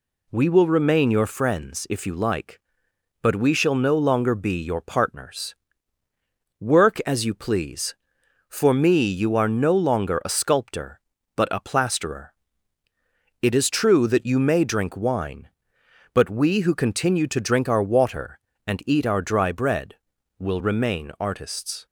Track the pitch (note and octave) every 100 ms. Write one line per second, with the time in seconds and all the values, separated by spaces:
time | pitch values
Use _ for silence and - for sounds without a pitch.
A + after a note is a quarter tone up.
0 | _ _ _ G#2+ D#3 F3 E3+ D#3+ D3+ D#3+
1 | C3 G#2+ G#2+ - C3 F2+ C#2 - - G#2
2 | F#2+ E2+ A2+ E2+ - - _ _ _ _
3 | _ _ A2+ G2+ B2+ D#3 D#3 C3+ C3+ D3+
4 | C#3+ B2+ B2 A2 G#2 F2+ E2 E2 - C3
5 | A2+ C#2+ B1+ - - - _ _ _ _
6 | _ _ _ _ _ _ G#2+ D#3+ G#3+ -
7 | - C3 A2+ G#2 - G#2 D2 B1+ - -
8 | _ _ _ _ _ - C#3+ C3 D#3+ F3
9 | G#2+ F#2 A2 A2 A2 A2+ D3 F#3+ D#3+ A#2
10 | F#2+ E2+ - - - C#3+ - E2+ C#2 D2
11 | _ _ _ - A2 F#2+ - C#3 B2+ -
12 | D#2 C#2 C#2+ _ _ _ _ _ _ _
13 | _ _ _ _ B2 B2 - - A3 F3
14 | A#2+ B2 B2 C3 C3+ E3+ C#3+ A2 F#2+ G2
15 | A#2 B2 D2 C#2+ D2 _ _ _ _ _
16 | _ B2 G#2+ A2 D3+ G#3 F3 D#3 A#2+ -
17 | E3+ F3+ D3+ C3 G#2+ B2 C3 A2+ G2 A#2+
18 | B2+ E2+ A#1+ - _ _ - G2+ - D3
19 | B2+ G2+ F2 G#2+ F#2 F2 C3+ F#2 C2+ -
20 | _ _ _ _ F#2+ F#2 G2 G#2+ B2 F2
21 | D2 - G2+ F#2+ - - - - -